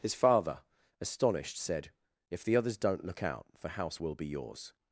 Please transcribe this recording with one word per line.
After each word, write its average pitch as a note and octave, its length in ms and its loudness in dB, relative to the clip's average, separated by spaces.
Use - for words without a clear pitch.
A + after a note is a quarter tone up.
His A#2 140 -2
father, G2+ 460 4
astonished, - 580 0
said: - 340 -4
"If F2+ 120 -8
the A2 120 2
others A#2 200 2
don't G2 300 0
look F2+ 160 -6
out, C#2+ 240 -4
the D#2+ 100 -6
house E2+ 300 -6
will D#2+ 160 -2
be D2+ 140 -6
yours." C2+ 460 -8